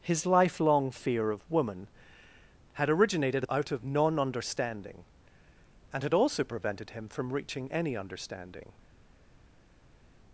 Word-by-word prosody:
His 170 -1 0
lifelong 160 -6 +5
fear 115 -2 -1
of 105 - -6
woman 105 - -1 0.9
had 145 0 0
originated 155 - +3
out 135 +2 -1
of 140 -3 -4
non 150 +3 +2
understanding 115 -7 -3 0.9
and 135 0 -4
had 150 +2 -2
also 205 - +4
prevented 115 -6 -6
him 115 -1 -11
from 130 +2 -6
reaching 135 -1 -5
any 160 -5 -1
understanding. 95 -2 -11
135 Hz, 115 wpm, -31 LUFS, 115-155 Hz, 0.9 s, lifelong